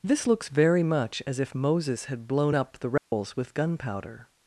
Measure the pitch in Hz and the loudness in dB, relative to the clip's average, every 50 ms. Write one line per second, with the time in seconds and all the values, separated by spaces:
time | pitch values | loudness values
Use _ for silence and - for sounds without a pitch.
0 | - 190 202 196 - 247 226 220 - - 139 147 151 165 175 180 170 160 160 147 | 2 2 0 2 4 2 2 2 0 -2 2 4 6 6 6 4 4 2 2 0
1 | 117 110 - - - 139 131 127 135 - - 131 135 143 160 175 160 139 123 113 | 0 -2 -4 -8 -6 -4 -2 -2 -4 -4 -2 -2 0 2 2 2 0 -2 -2 -4
2 | - - 139 117 117 117 135 143 147 147 147 143 131 - - - - 123 120 147 | -4 -8 -8 -8 -4 -2 0 2 2 2 2 0 0 -2 -6 -8 -4 -2 -2 -2
3 | _ _ 113 107 98 - - - 123 - _ - 151 165 170 156 - 120 98 98 | _ _ -2 -2 -2 -4 -4 -6 -6 -4 _ -2 -2 -2 -2 -4 -4 -6 -6 -6
4 | - - 113 117 120 _ _ _ _ | -8 -10 -16 -16 -20 _ _ _ _